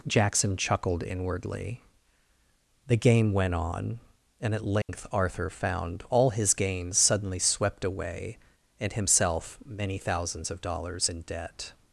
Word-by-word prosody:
Jackson 100 -1 +3
chuckled 95 -2 0
inwardly, 90 +5 -6 1.1
the 120 - +4
game 115 -1 +5
went 95 -2 +1
on, 90 +7 -5 0.4
and 110 -3 -2
at 110 +1 -4
length 100 -3 -3
Arthur - - -1
found 85 +2 -5
all 125 +1 +5
his 110 -3 +4
gains 95 -2 -3
suddenly 100 -4 +5
swept - - +2
away - - -6 0.4
and - - -4
himself - - +3
many 100 -2 -6
thousands 85 -4 -4
of 100 -1 -10
dollars 85 +1 -2
in 85 -2 -8
debt. - - -10
95 Hz, 130 wpm, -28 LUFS, 90-105 Hz, 1.1 s, game